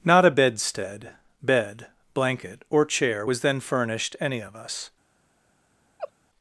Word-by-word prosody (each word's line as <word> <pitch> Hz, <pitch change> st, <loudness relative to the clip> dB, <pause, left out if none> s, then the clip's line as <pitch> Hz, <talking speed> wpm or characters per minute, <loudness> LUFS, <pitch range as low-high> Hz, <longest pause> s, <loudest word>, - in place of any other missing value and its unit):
Not 180 Hz, +1 st, +8 dB
a 175 Hz, -, +9 dB
bedstead, 130 Hz, -9 st, 0 dB, 0.3 s
bed, 115 Hz, -3 st, 0 dB, 0.3 s
blanket 130 Hz, -6 st, -3 dB
or 150 Hz, -1 st, +5 dB
chair 110 Hz, -8 st, 0 dB
was 125 Hz, +2 st, -2 dB
then 135 Hz, -2 st, +2 dB
furnished 120 Hz, -4 st, -2 dB
any 130 Hz, -6 st, -2 dB
of 105 Hz, +1 st, -15 dB
us. 115 Hz, -, -9 dB
125 Hz, 120 wpm, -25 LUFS, 110-140 Hz, 0.3 s, a